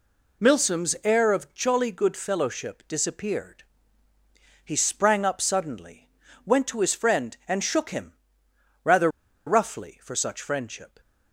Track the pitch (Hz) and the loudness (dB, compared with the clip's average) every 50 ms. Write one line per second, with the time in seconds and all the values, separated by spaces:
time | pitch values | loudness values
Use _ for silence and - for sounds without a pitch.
0 | _ _ _ _ _ _ _ _ 202 254 294 269 - - 185 165 175 156 - - | _ _ _ _ _ _ _ _ 6 6 6 6 2 0 -2 -2 -2 -4 -4 -2
1 | - 214 220 233 233 220 202 175 - _ _ - - 254 247 254 247 233 180 - | 0 2 2 4 4 4 2 0 -2 _ _ -4 0 0 2 2 0 -2 -2 0
2 | 208 190 180 - - - 196 175 147 120 - - - 110 - _ _ _ 156 151 | 0 0 0 -2 -6 -4 -2 0 -2 -2 -2 -6 -10 -10 -12 _ _ _ -4 -4
3 | - 175 - - - 214 185 120 92 92 - - - _ _ _ _ _ _ _ | -4 -4 -4 -6 -6 -4 -4 -4 -6 -10 -20 -20 -20 _ _ _ _ _ _ _
4 | _ _ _ _ _ _ _ _ _ _ _ _ _ - 156 135 - - - _ | _ _ _ _ _ _ _ _ _ _ _ _ _ -6 -4 -2 -2 -2 0 _
5 | 190 214 214 202 196 190 180 - - - 190 190 165 156 123 92 85 - - - | 2 2 4 4 2 -2 -2 -2 -2 0 0 -2 -2 -4 -10 -10 -12 -18 -20 -20
6 | _ _ _ _ _ - - - _ 180 240 277 262 - - 226 190 165 - - | _ _ _ _ _ -20 -20 -18 _ 0 2 2 2 -2 -2 -2 0 0 0 0
7 | - 233 208 147 123 113 - _ _ - 185 196 - - - 320 311 - 190 131 | 2 2 2 2 0 -6 -12 _ _ -4 -4 -2 -2 0 -2 -2 -2 -2 -10 -10
8 | 90 78 _ _ _ _ _ _ _ _ _ _ _ _ _ _ _ 156 180 185 | -10 -10 _ _ _ _ _ _ _ _ _ _ _ _ _ _ _ 4 4 4
9 | 170 160 - _ _ _ _ _ _ 143 196 226 202 - - - 95 85 - _ | 4 2 0 _ _ _ _ _ _ 2 2 2 2 2 -10 -12 -14 -14 -18 _
10 | - - 127 120 - 117 101 - - - 143 139 123 110 - - - - _ - | -14 -8 -6 -4 -4 -4 -6 -8 -6 -4 -4 -4 -4 -8 -12 -16 -18 -20 _ -20
11 | _ _ _ _ _ _ | _ _ _ _ _ _